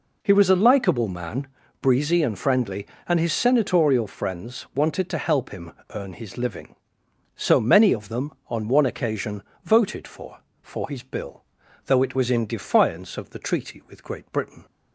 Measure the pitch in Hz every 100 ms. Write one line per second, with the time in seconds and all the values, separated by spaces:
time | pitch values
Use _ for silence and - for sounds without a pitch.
0 | _ _ - 202 180 180 226 269 202 123
1 | 107 90 85 113 139 _ _ _ 135 127
2 | 151 175 135 101 143 127 104 95 - -
3 | - 170 165 - 240 254 - 180 151 127
4 | 107 - 95 90 107 123 - - 156 170
5 | 180 160 - 147 127 95 82 - _ 104
6 | 98 92 107 - 120 92 - - _ _
7 | _ _ _ _ - 147 110 185 220 113
8 | 98 117 147 _ _ 117 107 139 135 -
9 | 120 107 110 104 _ _ - 220 220 85
10 | - - 80 - _ _ - - 101 135
11 | - 113 71 - _ _ _ _ - 131
12 | 131 131 120 120 107 110 - 226 139 85
13 | 90 - 98 - - 165 - - _ 98
14 | - 85 _ 143 - - - _ _